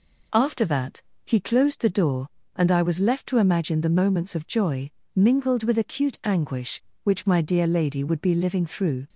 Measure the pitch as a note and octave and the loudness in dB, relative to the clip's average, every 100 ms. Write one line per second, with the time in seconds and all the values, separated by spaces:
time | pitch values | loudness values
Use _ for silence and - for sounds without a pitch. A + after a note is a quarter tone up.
0 | _ _ _ A3+ C#4+ - F#3 C#3 B2+ - | _ _ _ 0 0 0 0 0 -4 -12
1 | _ - - G#3+ - A#3+ C#4+ - A3 G3 | _ -20 -2 -2 2 2 2 0 -2 2
2 | D#3 C3 C3+ - - - F3 F3 E3+ E3+ | 0 0 -6 -14 -16 -2 2 2 2 0
3 | G3+ C4+ - B3 F#3+ E3+ D#3+ D#3 D#3+ E3+ | 0 -2 0 2 2 2 0 0 2 2
4 | G3 F#3 F3 D#3+ - A#3 F#3 C3 C#3+ _ | 2 0 -2 -6 -4 -2 0 -2 -6 _
5 | _ - G#3 C4+ B3+ B3 A3 A3+ G#3+ - | _ 2 4 4 0 -2 0 0 -2 -2
6 | C#4+ - G#3 F#3 D3 B2+ B2+ - - _ | -4 -2 -2 -2 -2 -4 -6 -10 -14 _
7 | G3+ F#3+ - F3 D#3 F3 E3+ E3+ D3+ C#3 | -2 0 2 0 2 0 2 0 0 -2
8 | C#3+ D#3+ F#3 E3+ F3+ F#3 E3+ - F#3 B2+ | -2 -2 0 0 0 -2 -4 -2 -2 -2
9 | C#3 | -6